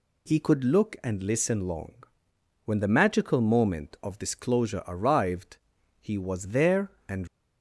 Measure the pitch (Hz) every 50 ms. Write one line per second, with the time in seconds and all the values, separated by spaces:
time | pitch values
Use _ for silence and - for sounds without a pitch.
0 | _ _ _ _ _ - 156 156 - - 156 139 123 123 147 196 214 - - -
1 | - 120 107 95 95 98 113 - - - 117 104 92 90 85 78 - - - -
2 | - _ _ _ _ _ _ _ _ _ _ _ _ - 107 104 101 98 107 143
3 | 190 214 - 220 202 - 160 131 113 107 113 120 113 101 87 78 73 - - _
4 | - 101 92 - 95 - - _ - 127 123 123 120 104 101 90 - - 90 90
5 | 104 131 156 139 101 90 90 90 - _ - _ _ _ _ _ _ _ _ _
6 | _ - 104 98 92 92 95 92 98 95 104 135 156 175 185 196 202 190 _ _
7 | _ - 98 95 90 82 _ _ _ _ _ _